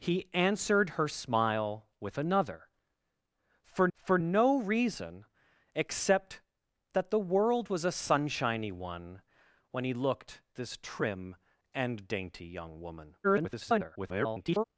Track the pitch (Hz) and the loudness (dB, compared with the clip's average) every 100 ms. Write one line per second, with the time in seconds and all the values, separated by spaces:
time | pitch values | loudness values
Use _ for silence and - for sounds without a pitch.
0 | - 180 - 175 185 208 - 202 190 - | 0 -2 -2 2 2 2 2 2 2 0
1 | 151 - - 117 113 110 107 107 _ _ | -2 -4 0 2 4 2 -2 -4 _ _
2 | 101 - 156 196 135 82 - _ _ _ | -6 -4 0 2 0 -6 -16 _ _ _
3 | _ _ _ _ _ _ _ - 180 - | _ _ _ _ _ _ _ 2 2 2
4 | - 185 165 196 247 277 196 226 240 - | 2 2 4 4 6 4 2 0 0 -2
5 | 85 90 - _ _ _ _ 147 156 - | -10 -12 -20 _ _ _ _ -4 -4 -2
6 | - 190 - - _ _ _ _ _ 190 | 2 2 2 -20 _ _ _ _ _ -2
7 | 185 214 185 190 220 240 202 180 175 - | 0 -2 2 4 4 2 0 -2 -2 -4
8 | - 147 147 - 123 113 107 90 90 85 | 2 2 2 0 0 0 -4 -6 -8 -8
9 | 87 95 _ _ _ _ _ 127 127 120 | -12 -16 _ _ _ _ _ -4 -2 0
10 | 135 120 - - _ - - - - - | 0 -2 -8 -20 _ -12 -10 -10 -12 -2
11 | 131 95 92 92 _ _ _ 135 123 113 | -2 -2 -10 -14 _ _ _ -4 -4 -4
12 | 98 101 90 - 85 87 82 80 85 80 | -4 -4 -4 -12 -12 -10 -12 -12 -12 -12
13 | 78 _ 196 196 170 - - 220 82 - | -16 _ 2 2 0 -6 0 0 0 -8
14 | 95 95 113 110 170 185 226 | -6 -2 -2 -2 -2 0 0